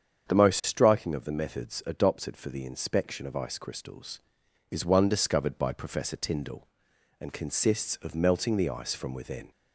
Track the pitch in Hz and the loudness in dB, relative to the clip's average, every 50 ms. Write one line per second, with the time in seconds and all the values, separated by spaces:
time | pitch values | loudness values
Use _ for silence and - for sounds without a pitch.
0 | _ _ _ _ _ - 92 101 101 98 - - - - - - 127 110 107 101 | _ _ _ _ _ 2 6 6 6 6 6 2 -4 -4 2 6 6 6 6 4
1 | - 87 76 69 - - 76 76 78 76 - - 60 - - - - - 82 _ | 0 -4 -6 -4 -4 -4 -4 -4 -4 -4 -6 -8 -8 -8 -10 -8 -8 -8 0 _
2 | 104 95 - - - - - - - 69 64 67 65 65 65 - - - - 101 | 4 4 4 2 -8 -10 -10 -10 -10 -8 -8 -6 -8 -8 -10 -10 -6 0 0 0
3 | - - - - 71 67 64 69 65 60 - - - - - - - - 50 - | 0 0 -12 -10 -10 -6 -6 -6 -6 -6 -8 -10 -10 -10 -12 -12 -14 -14 -16 -14
4 | - - - - _ _ _ _ _ _ _ _ _ _ - 85 87 87 92 95 | -14 -16 -16 -16 _ _ _ _ _ _ _ _ _ _ -8 -6 2 6 6 6
5 | 98 101 104 98 - - - 76 67 73 - _ 69 65 65 - - 73 - 76 | 6 6 2 0 0 2 0 0 0 0 -2 _ -2 -2 -2 -6 -10 -6 -6 -6
6 | 69 - - - - - 82 73 69 62 62 62 _ _ _ _ _ _ _ _ | -4 -4 -6 -6 -4 -4 -2 -4 -4 -6 -10 -12 _ _ _ _ _ _ _ _
7 | _ _ _ _ - 73 - - 82 71 - - - 113 107 - - - - - | _ _ _ _ -12 -10 -8 -6 -6 -4 -4 0 2 2 2 2 -2 -8 -8 -8
8 | - 65 - 80 85 90 92 87 - 120 110 101 92 73 60 60 62 - - - | -8 -8 -2 4 4 4 4 4 0 0 0 2 0 0 -2 -6 -6 -8 -6 -6
9 | - 65 65 65 64 - 67 60 - - _ _ _ _ | -6 -6 -6 -8 -8 -8 -10 -10 -10 -16 _ _ _ _